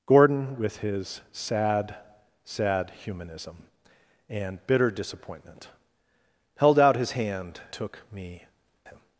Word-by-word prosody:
Gordon, 140 -1 +6
with 105 -2 -4
his 100 -3 -6
sad, 105 -1 -2 0.5
sad 95 -5 -2
humanism 85 -4 -12 0.7
and 95 -3 -8
bitter 125 -2 +4
disappointment, 95 - -12 0.9
held 145 0 +7
out 140 -2 +8
his 125 +2 -2
hand 100 -9 -6
took - - -9
me 90 -3 -14 0.4
him. - - -21
105 Hz, 105 wpm, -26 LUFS, 95-125 Hz, 0.9 s, out